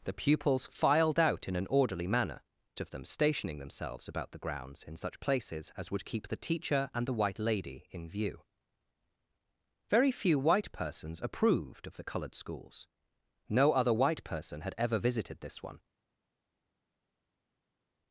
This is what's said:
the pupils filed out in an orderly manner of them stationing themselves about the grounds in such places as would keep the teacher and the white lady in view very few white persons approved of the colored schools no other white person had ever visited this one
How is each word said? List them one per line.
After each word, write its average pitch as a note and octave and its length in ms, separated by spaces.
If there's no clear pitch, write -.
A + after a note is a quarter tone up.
the - 100
pupils C#3+ 580
filed D#3 480
out C#3 280
in F#2 80
an F2+ 140
orderly G2+ 380
manner G2+ 340
of - 120
them C#2 120
stationing G2+ 560
themselves C#2 480
about D2 240
the D#2 80
grounds C#2+ 460
in D#2 100
such - 240
places A#2 560
as - 160
would G2 140
keep - 240
the - 140
teacher D3 520
and A#2+ 100
the B2+ 80
white G2+ 260
lady F#2 520
in E2 160
view G2+ 340
very B3+ 220
few D#3+ 280
white E3 320
persons D#2+ 500
approved A2+ 680
of - 100
the - 60
colored D#2 320
schools - 520
no C3+ 240
other A#2+ 200
white C3+ 300
person D#2 380
had F#2 180
ever A2+ 220
visited A2+ 400
this - 240
one - 160